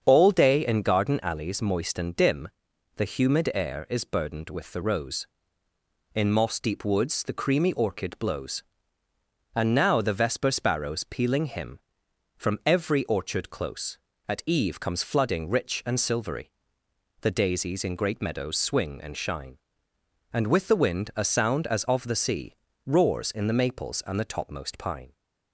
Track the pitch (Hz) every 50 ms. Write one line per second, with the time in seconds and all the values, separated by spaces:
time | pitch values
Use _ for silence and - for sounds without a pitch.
0 | _ - 131 147 180 202 190 - 147 131 135 151 - - 113 110 98 - 92 92
1 | 101 135 143 - - 90 80 78 76 85 98 - 113 101 95 85 80 - - -
2 | 87 87 85 - 180 147 80 71 73 - _ _ _ _ _ _ _ _ _ -
3 | 107 - - - 127 131 139 156 165 - - 101 87 69 65 76 76 _ 120 120
4 | - _ - 90 78 76 80 78 80 - 80 87 - - - 92 87 107 104 82
5 | 69 65 65 - - _ _ _ _ _ _ _ _ _ _ _ _ _ _ _
6 | _ _ _ 110 104 104 104 110 113 113 - - - 113 101 - - 104 101 98
7 | 113 - - - - - - - - 139 135 143 170 185 - - 117 98 - -
8 | - 87 - _ 113 101 78 71 67 67 - - _ _ _ _ _ _ _ _
9 | _ _ _ _ _ _ _ _ _ _ - 120 110 113 117 135 170 202 170 117
10 | 104 107 98 101 117 117 - - - 135 127 - - 104 82 76 73 71 78 -
11 | - _ - - 123 120 131 147 160 139 - 90 73 58 65 - _ _ _ _
12 | _ _ _ _ _ _ _ _ - 113 104 - _ 143 170 180 160 - 151 143
13 | - - 110 95 - - - 95 87 - - - 87 73 - - - - - _
14 | _ _ _ _ _ - 104 - - - 175 156 110 87 78 - - - 87 82
15 | - - - 147 135 123 92 82 80 80 107 123 - - - - - 123 123 120
16 | - - 117 120 101 87 71 58 - _ _ _ _ _ _ _ _ _ _ _
17 | _ _ _ _ - 110 92 - 104 92 90 87 - 90 92 95 - 95 90 87
18 | 107 98 113 - 104 85 - - 69 76 - - - - 139 131 92 73 71 64
19 | 67 76 73 - - - 87 78 69 65 65 _ _ _ _ _ _ _ _ _
20 | _ _ _ _ _ _ - 120 110 104 143 190 - - 220 190 143 98 85 90
21 | 107 - - - 101 - - 123 110 110 131 151 160 - 113 104 - - 127 127
22 | - 120 117 - - - 107 76 62 57 _ _ _ _ _ _ _ 131 139 175
23 | 175 117 80 60 - - - 107 104 107 113 123 127 127 123 - 73 58 - -
24 | - 95 95 101 113 _ - - - - 73 69 67 - - - - 92 78 65
25 | 64 65 _ _ _ _ _ _ _ _